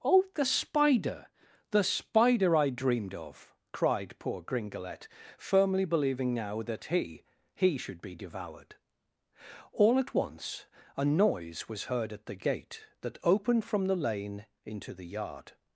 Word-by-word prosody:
'Oh, 380 0 +6
the 285 - +1
spider! 295 0 +2 0.4
The 210 -1 +4
spider 220 -3 +4
I 145 -3 +4
dreamed 120 -6 -1
of!' 80 -6 -12 0.2
cried - - -1
poor - - -5
Gringalet, 105 -6 -6 0.3
firmly 190 0 +3
believing 135 -7 0
now 110 -1 -3
that 115 -1 -6
he 150 - -2 0.3
he 185 -6 +3
should 95 -8 -9
be 95 -4 -10
devoured. - - -11 0.9
All 225 +5 +5
at 265 - -3
once - - -3 0.3
a 140 - 0
noise 145 - +1
was 110 -3 -5
heard 120 -4 -2
at 105 0 -11
the 100 - -8
gate 95 - -4 0.2
that - - -7
opened 215 +6 +3
from 210 -3 -1
the 190 0 +2
lane 105 - -4 0.2
into 105 -2 -9
the 90 0 -12
yard. 105 +5 -8
135 Hz, 145 wpm, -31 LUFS, -, 0.9 s, Oh